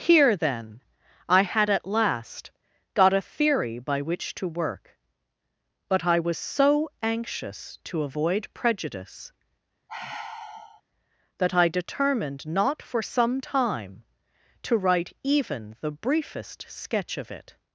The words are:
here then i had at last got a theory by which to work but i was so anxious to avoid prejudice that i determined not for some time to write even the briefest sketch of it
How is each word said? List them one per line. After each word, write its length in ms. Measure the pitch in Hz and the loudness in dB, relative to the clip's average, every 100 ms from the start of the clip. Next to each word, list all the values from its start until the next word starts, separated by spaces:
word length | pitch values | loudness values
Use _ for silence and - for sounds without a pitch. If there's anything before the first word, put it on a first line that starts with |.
here 300 | - 339 277 | 6 6 6
then 460 | 196 151 117 110 110 _ _ _ _ - | 4 0 -2 -6 -14 _ _ _ _ 2
i 140 | 185 | 4
had 260 | 190 220 208 | 4 0 2
at 160 | 196 | 0
last 640 | 190 214 208 120 - - - _ _ _ _ | 0 0 0 -2 -8 -18 -18 _ _ _ _
got 180 | - 190 | 6 6
a 80 | 190 | 6
theory 560 | - - 202 269 123 117 | -2 0 2 2 0 -4
by 240 | 127 139 | -2 -2
which 320 | 143 175 - | 0 -4 -4
to 140 | - 180 | -6 -4
work 500 | 160 151 98 - _ _ _ _ _ _ _ _ _ _ | -2 -2 -4 -14 _ _ _ _ _ _ _ _ _ _
but 160 | 185 | 0
i 160 | 175 170 | 4 2
was 200 | 165 165 | 2 -4
so 500 | - - 277 294 311 _ | -6 2 4 4 0 _
anxious 720 | 220 226 233 - 110 - - - | -4 -4 -6 -8 -8 -10 -16 -16
to 180 | - 165 | -6 -4
avoid 460 | 147 147 160 196 - | -2 -2 0 -2 -4
prejudice 760 | - 240 226 143 95 92 - - _ _ _ _ _ _ - - - - - - - - - _ _ _ _ _ _ | -2 -2 0 -6 -8 -12 -16 -20 _ _ _ _ _ _ -12 -10 -10 -10 -12 -14 -16 -20 -20 _ _ _ _ _ _
that 160 | 180 | 2
i 160 | 180 170 | 4 4
determined 760 | 180 - - 277 262 147 139 156 | 2 -6 -2 0 2 -2 -4 -2
not 360 | 175 220 302 | 0 0 -2
for 200 | - 233 | -4 -6
some 380 | - - 240 262 | -2 0 2 0
time 640 | - 277 240 131 95 98 _ _ _ _ _ _ | -2 -2 0 -2 -6 -14 _ _ _ _ _ _
to 120 | - 220 | -2 2
write 400 | 185 180 170 _ | 4 2 0 _
even 520 | 269 294 - 127 104 113 | 0 0 0 -6 -6 -6
the 100 | 151 | -6
briefest 760 | 147 240 311 - 123 104 - - | -4 -2 -2 -2 -10 -10 -14 -16
sketch 480 | - - 214 180 - | -16 -4 -2 -2 -8
of 160 | 117 | -8
it 240 | 90 - _ _ | -12 -14 _ _